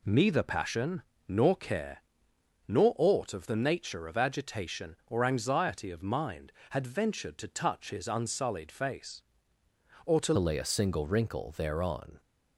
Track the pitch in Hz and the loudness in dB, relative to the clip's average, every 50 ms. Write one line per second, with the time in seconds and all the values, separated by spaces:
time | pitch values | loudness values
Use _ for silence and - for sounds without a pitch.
0 | _ 104 101 127 190 220 165 120 - - - 82 78 - - 113 123 160 185 147 | _ 4 6 6 6 6 4 2 0 2 -2 -2 -2 0 -2 -2 -2 -2 -4 -6
1 | - _ _ _ _ - 90 104 127 175 185 - - - 110 82 73 69 67 - | -10 _ _ _ _ -2 2 4 6 4 4 2 -2 -4 -4 -4 -4 -8 -12 -16
2 | _ _ _ _ _ _ _ _ _ _ _ _ _ - 98 131 196 233 - - | _ _ _ _ _ _ _ _ _ _ _ _ _ 0 4 4 4 4 4 4
3 | 151 196 196 98 - - - 95 - - 113 110 120 147 170 175 - - - 87 | 4 4 4 2 0 -4 -8 -8 -4 -4 -2 0 2 0 0 -2 -4 -8 -8 -8
4 | 82 82 82 113 123 143 143 147 135 - - 110 90 85 - - 95 82 80 _ | -8 -4 0 0 0 0 0 -6 -8 -6 -8 -8 -6 -6 -8 -10 -10 -12 -14 _
5 | _ _ 113 117 123 127 135 123 104 120 135 160 185 170 - - - 95 85 78 | _ _ 0 0 2 2 2 0 0 0 0 2 0 0 -4 -6 -10 -10 -10 -6
6 | 92 98 113 143 160 123 87 71 69 - _ - - - - 139 131 123 127 202 | -4 -2 -2 -2 -2 -4 -8 -10 -14 -18 _ -20 -18 -4 -4 -4 -4 -2 -2 -2
7 | 220 220 - - - 85 76 - - 98 _ - 165 156 101 - - - - 98 | -2 0 -2 -4 -8 -10 -8 -10 -12 -10 _ -2 -2 -2 -2 -2 -8 -8 -8 -6
8 | - 117 107 113 117 110 - - 135 123 104 85 78 - - - 135 135 110 76 | -4 -2 -2 0 0 -2 -2 -2 -2 -2 -2 -4 -8 -12 -6 -4 -4 -4 -4 -8
9 | - - - - _ _ _ _ _ _ _ _ _ _ _ _ _ _ - - | -12 -14 -16 -16 _ _ _ _ _ _ _ _ _ _ _ _ _ _ -20 -12
10 | - - 165 156 - - 160 107 90 82 78 67 65 - - - 104 95 80 80 | 0 2 4 4 4 4 4 4 4 4 2 0 0 0 2 2 2 2 2 0
11 | 76 76 98 110 113 - - 64 - - - - 82 76 76 80 90 90 73 - | 0 2 2 2 2 2 -2 -6 -6 -6 -4 -4 -2 -2 0 0 0 0 -2 -4
12 | - - - - _ _ _ _ _ _ _ | -8 -14 -20 -20 _ _ _ _ _ _ _